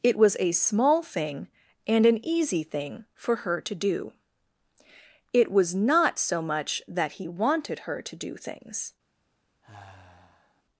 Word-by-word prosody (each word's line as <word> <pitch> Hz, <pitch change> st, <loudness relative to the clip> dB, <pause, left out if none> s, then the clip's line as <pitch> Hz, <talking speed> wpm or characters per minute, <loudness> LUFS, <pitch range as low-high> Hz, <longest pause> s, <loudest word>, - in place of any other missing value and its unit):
It 240 Hz, -2 st, +4 dB
was 215 Hz, -2 st, +6 dB
a 180 Hz, -, +1 dB
small 240 Hz, -, +4 dB
thing 155 Hz, -, -6 dB, 0.4 s
and 225 Hz, +1 st, +5 dB
an 230 Hz, -1 st, +4 dB
easy 325 Hz, -, 0 dB
thing 150 Hz, +8 st, -8 dB
for 235 Hz, -1 st, -2 dB
her 175 Hz, -4 st, -3 dB
to 210 Hz, -, -6 dB
do. 200 Hz, +2 st, -3 dB, 1.2 s
It 240 Hz, -4 st, +4 dB
was 190 Hz, -3 st, +3 dB
not 280 Hz, -, +3 dB
so 170 Hz, -2 st, 0 dB
much 155 Hz, -2 st, -3 dB
that 165 Hz, -4 st, -2 dB
he 185 Hz, -, -10 dB
wanted 240 Hz, -, -1 dB
her -, -, -7 dB
to -, -, -11 dB
do -, -, -9 dB
things. -, -, -8 dB
205 Hz, 140 wpm, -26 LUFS, 170-240 Hz, 1.2 s, was